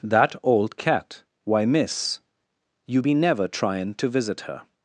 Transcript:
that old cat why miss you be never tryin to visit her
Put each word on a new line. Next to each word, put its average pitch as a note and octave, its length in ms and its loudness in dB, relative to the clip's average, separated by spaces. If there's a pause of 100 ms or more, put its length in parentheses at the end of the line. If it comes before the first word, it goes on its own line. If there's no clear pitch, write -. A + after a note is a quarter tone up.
that A2 380 4
old A2 360 2
cat - 460 -2 (200)
why G#2+ 220 2
miss B2+ 540 -2 (680)
you B2+ 160 0
be C#3 140 0
never D3 340 0
tryin F#2+ 480 -4
to C#3 120 -2
visit A#2+ 340 -4
her - 240 -12 (180)